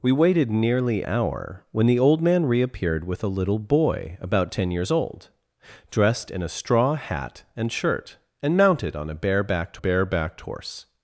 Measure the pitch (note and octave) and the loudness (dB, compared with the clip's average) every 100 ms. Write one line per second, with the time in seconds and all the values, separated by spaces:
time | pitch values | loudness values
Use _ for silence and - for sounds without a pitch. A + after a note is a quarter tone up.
0 | B2+ C3+ E3+ F3 B2 A2 A#2 B2 B2 G#2+ | 2 4 4 4 2 2 2 2 0 -2
1 | - A2 F#2+ A#1+ G1+ - _ A2 A#2 A#2+ | -2 -2 -2 -4 -10 -14 _ 2 4 6
2 | C3+ D#3+ E3+ F3+ D3+ A#2+ B2+ - F2 D#2+ | 4 4 2 2 2 0 0 -2 -2 -2
3 | E2+ F2+ G#2 F#2+ F#2 G#2+ G#2 D3+ D3 - | -4 -4 -2 0 0 -2 2 2 2 -2
4 | - F2+ F2+ G2+ F2 - F#2 F2 F#2 D#3+ | -8 -10 -2 0 0 -2 -2 -2 0 -2
5 | A#2 - - _ _ _ - - _ A2+ | -2 -10 -20 _ _ _ -20 -20 _ 2
6 | G#2 A#2+ - F#2 F2 - - A#2 B2+ D3 | 2 2 -6 -6 -6 -8 0 2 2 -2
7 | - D#2 B1+ - _ - A2+ - E3+ G2+ | -4 -6 -6 -14 _ -6 -4 -2 -2 -2
8 | - - _ _ C#3+ F3+ G3 D#3+ E2+ D2 | -6 -20 _ _ -2 4 4 2 -2 -6
9 | D2+ D#2 G2+ G2 G2+ F2 E2 - F#2+ F2+ | -8 -4 0 0 0 -2 -4 -4 0 0
10 | F#2+ F2+ D#2+ - - - - - - _ | 0 0 -2 -6 -12 -12 -12 -18 -20 _